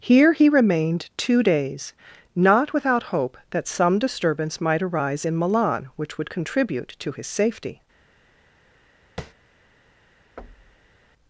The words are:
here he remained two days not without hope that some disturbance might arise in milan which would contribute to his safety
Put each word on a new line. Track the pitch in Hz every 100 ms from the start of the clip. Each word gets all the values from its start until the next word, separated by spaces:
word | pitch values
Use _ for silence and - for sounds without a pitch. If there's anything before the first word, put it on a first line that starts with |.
here | - 254 302
he | 311 294
remained | 294 220 165 160 165 -
two | - - 240
days | 214 151 135 143 - _ - - _
not | 175 185 214 294
without | 294 269 240 -
hope | 170 127 - _
that | 170 -
some | - 175 196
disturbance | 262 - 170 151 156 -
might | 165 160
arise | 185 165 143 143 160
in | 165
milan | 175 220 196 117 131 -
which | 151 -
would | 151
contribute | - 156 269 254 123 120 -
to | 151
his | 139 123
safety | - 220 - - - _ _ _ _ _ _ _ _ _ _ _ _ _ - - _ _ _ _ _ _ _ _ _ _ - - - _ _ _ _ _ _